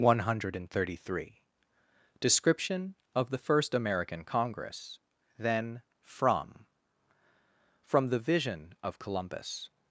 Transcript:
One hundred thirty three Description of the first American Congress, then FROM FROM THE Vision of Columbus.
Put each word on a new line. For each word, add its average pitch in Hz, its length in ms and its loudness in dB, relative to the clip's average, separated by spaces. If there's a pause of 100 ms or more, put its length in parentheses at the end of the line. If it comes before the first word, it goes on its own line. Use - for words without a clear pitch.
One 117 240 6
hundred 104 300 -2 (120)
thirty 92 420 -2
three 85 340 -6 (760)
Description 185 760 2 (180)
of 123 160 0
the 131 80 -4
first 147 380 2
American 92 480 -2
Congress, - 720 -4 (400)
then 113 460 -4 (180)
FROM - 640 -2 (1160)
FROM 135 240 4
THE 123 100 0
Vision 113 640 -2
of 90 160 -6
Columbus. - 720 -8 (220)